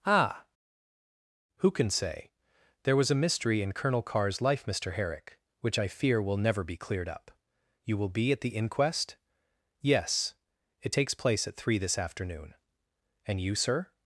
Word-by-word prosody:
"Ah! - - +4 1.1
who 190 - +5
can 190 - +1
say! - - -2 0.5
There 135 - +4
was 140 0 +5
a - - +5
mystery 135 -8 +2
in 100 -1 -3
Colonel 125 +3 0
Carr's 100 -3 -1
life 135 +1 +2
Mister 100 -3 -3
Herrick, - - -5 0.2
which 115 -1 0
I 105 -3 +1
fear 120 +4 +2
will 100 -1 -1
never 105 -1 +2
be 90 0 -8
cleared 90 +1 -5
up. - - -10 0.6
You 110 -2 -1
will 100 0 -1
be 110 +8 +1
at 140 - +1
the 120 -2 -3
Inquest?" 140 +8 0 0.6
"Yes. - - +3 0.5
It - - -2
takes 140 -1 +3
place 115 -5 +1
at - - -14
three 115 -3 +1
this 95 -1 0
afternoon. 85 -3 -7 0.7
And 100 -3 -2
you 95 +3 -2
sir?" 125 - +1
110 Hz, 165 wpm, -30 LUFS, 100-135 Hz, 1.1 s, who